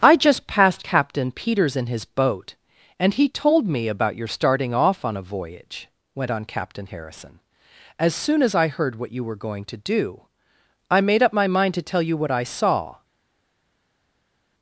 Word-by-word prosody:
"I 300 +5 +11
just 295 -5 +3
passed 195 -3 +4
Captain 140 -3 0
Peters 195 - 0
in 130 -3 -2
his 115 -3 -5
boat, 130 -8 -2 0.5
and 190 +2 +4
he 285 +1 +4
told 300 -1 +2
me 120 -9 -2
about 105 0 -1
your 115 -1 -8
starting 130 0 0
off 190 +10 +2
on 110 - -3
a 95 - -8
voyage," 90 -3 -11 0.3
went 130 -2 -5
on 110 -2 -4
Captain 100 -3 -8
Harrison. 80 -4 -15 0.6
"As 165 +1 +2
soon 305 0 +1
as 235 -7 +2
I 165 -2 +4
heard 140 -4 -3
what 120 0 -9
you 125 0 -6
were 115 -1 -7
going 105 -1 -8
to 110 +4 -11
do, 210 - -3 0.6
I 190 +1 +5
made 205 +3 +3
up 240 -3 +5
my 200 -2 +2
mind 190 0 +2
to 175 - -3
tell 180 -2 -1
you 165 0 -1
what 150 -2 -3
I 120 -1 0
saw. - - -1
140 Hz, 185 wpm, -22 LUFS, -, 0.6 s, I